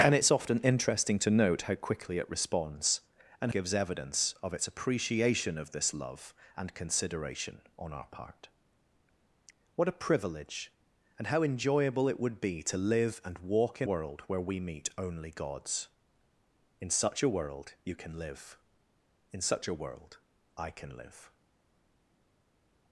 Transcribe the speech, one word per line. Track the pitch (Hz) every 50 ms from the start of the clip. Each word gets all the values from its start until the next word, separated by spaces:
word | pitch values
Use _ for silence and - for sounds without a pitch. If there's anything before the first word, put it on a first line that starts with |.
And | - 143 147
it | 139
is | - -
often | 151 - - - 120 117
interesting | - 127 127 120 - - 113 - - - 104 98
to | - 107
note | 107 113 110 92 82 -
how | - - 98
quickly | - - - 107 - - - 90 87
it | - -
responds, | 82 - - - 101 87 80 76 76 78 - - - - _ _ _ _ - - - _
and | - 120
gives | 110 98 90 90 98
evidence | 101 101 87 90 - 67 69 - - - - - - -
of | 92 85
its | 85 -
appreciation | - - - - 131 127 120 - - 120 110 117 123 120 - - 101 80
of | 78 78 -
this | - 73 - - -
love | 76 67 64 67 - - - - _ - - -
and | - 95 90 -
consideration | - 90 85 - - 104 87 85 80 76 69 65 - - - - - _ - _
on | - 85 80
our | 76 69 -
part. | - - - - - - _ - - _ _ _ _ _ _ _ _ _ _ _ _ _ _ _ _ _ _ _ - _ _ _ _ _
What | - 170
a | 180 - -
privilege | - - 165 120 101 92 80 76 73 - - - - - _ _ _ _ _ _ _ _ _
and | - 107
how | - 143 165
enjoyable | 160 147 131 120 117 139 139 147 143 135 120 131 135
it | 135 - -
would | 117 123 113 98
be | - 98 87 80 -
to | - -
live | 92 95 104 113 117 117 113 110 - -
and | 92 87 82
walk | 87 90 104 110 117 113 - -
in | 135
world | 101 95 82 78 73 73 - -
where | - 95 92
we | 90 90 98 92
meet | 92 87 80 76 - - -
only | - 95 90 85 82 78 82
Gods. | 78 - 80 69 69 65 - - - - - - _ _ _ _ _ _ _ _ _ _ _ _ _ _ _ _ _ _
In | 92 90
such | - - - 104 - - -
a | 139
world | 104 90 78 71 69 69 69 - - _ _
you | 92 85
can | - - 80 80
live. | 82 82 76 69 - - - - _ _ _ _ _ _ _ _ _ _ _ _ _ _ _
In | - 95
such | 87 - - - -
a | - 90
world | 76 76 67 62 - - - - - _ _ _ _ _ _ _
I | - 82 82
can | - - - 69 65
live. | 60 60 - - - - - _ _ _ _ _ _ _ _ _ _ _ _ _ _ _ _ _ _ _ _ _ _ _ _ _ _ _ _ _ _ _ _